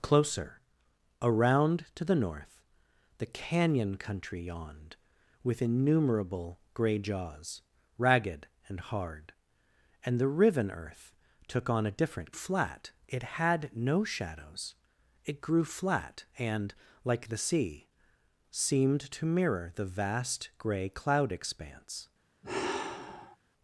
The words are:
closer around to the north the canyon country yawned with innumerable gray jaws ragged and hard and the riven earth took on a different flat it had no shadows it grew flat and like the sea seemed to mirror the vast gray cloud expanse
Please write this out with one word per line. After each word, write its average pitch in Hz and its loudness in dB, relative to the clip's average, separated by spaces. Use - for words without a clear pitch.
closer - 2
around 131 4
to - -6
the 185 2
north 82 -2
the - -4
canyon 143 0
country 95 -8
yawned 78 -10
with 120 0
innumerable 117 2
gray 110 2
jaws 92 -6
ragged 117 4
and 98 -8
hard 82 -6
and 123 0
the 127 4
riven 147 4
earth - -14
took - -2
on 113 2
a 104 0
different 101 -4
flat - -4
it 123 -6
had 160 0
no 131 2
shadows 78 -8
it 143 -6
grew 165 4
flat - -2
and 107 0
like 120 0
the 110 -4
sea 95 -2
seemed 139 2
to - -6
mirror 151 2
the 104 -2
vast 101 -4
gray 98 -2
cloud 139 0
expanse - -10